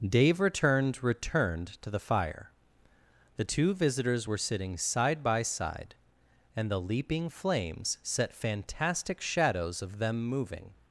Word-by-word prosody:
Dave 140 - +6
returned 135 -9 +3
returned 90 -6 0
to 105 - -9
the 105 - -2
fire. - - -2 0.9
The - - -1
two 170 +7 +2
visitors 125 - +1
were 105 -1 -1
sitting 95 -3 -2
side 140 - +2
by 115 -2 +3
side, 115 - -4 0.6
and 110 -1 -2
the 100 -2 0
leaping 140 - -2
flames 150 - -1
set 60 - -1
fantastic 155 - -2
shadows 90 - +1
of 95 +1 -9
them 115 +1 -1
moving. 130 +1 -5
120 Hz, 130 wpm, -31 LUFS, 105-150 Hz, 0.9 s, Dave